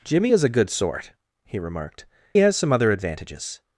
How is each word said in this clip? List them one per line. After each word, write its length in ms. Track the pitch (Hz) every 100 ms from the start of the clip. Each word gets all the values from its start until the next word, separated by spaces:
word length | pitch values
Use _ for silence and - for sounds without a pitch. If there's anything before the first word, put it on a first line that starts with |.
"Jimmy 300 | - 156 240
is 140 | 220
a 100 | 139
good 160 | 120 101
sort," 420 | - 90 65 - _ _ _
he 140 | _ 104
remarked. 480 | 85 85 76 - - _ _ 101
"Has 180 | 101 190
some 160 | 156
other 180 | 123 117
advantages." 680 | 98 92 78 - 73 - - _